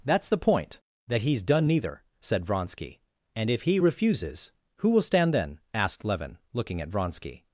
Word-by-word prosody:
"That's - - +2
the - - +2
point, - - +1 0.3
that 120 -2 0
he's 145 -4 +1
done 150 - +3
neither," 160 -1 0 0.2
said 85 - 0
Vronsky. 95 -2 -3 0.3
"And 110 0 -2
if 120 -2 0
he 180 +4 +3
refuses, 190 +5 +1 0.3
who 215 - +2
will 220 -2 +6
stand 170 -4 +4
then?" 75 - -2
asked - - 0
Levin, - - -4
looking 90 -2 -4
at 75 - -8
Vronsky. 90 -3 -3
120 Hz, 175 wpm, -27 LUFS, -, 0.3 s, will